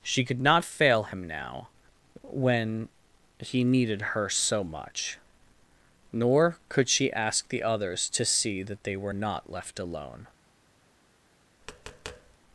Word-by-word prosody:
She 130 - +1
could 130 0 -4
not 165 +5 +6
fail 115 -9 +4
him 95 -3 -10
now, 65 -5 -10 0.5
when 115 -4 -1 0.5
he 125 -1 -1
needed 125 -5 +2
her 105 -3 -2
so 105 +1 +2
much, 80 -3 -7 1.0
nor 140 +9 +4
could 135 -3 +2
she 135 -1 +4
ask 110 -1 0
the 125 -2 -4
others 110 -2 -1
to - - +1
see 95 -4 +2
that 100 +1 -12
they 100 -1 -5
were 100 +1 -6
not 100 +1 -6
left - - -10
alone. 80 -8 -11
110 Hz, 125 wpm, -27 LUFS, 100-130 Hz, 1.0 s, not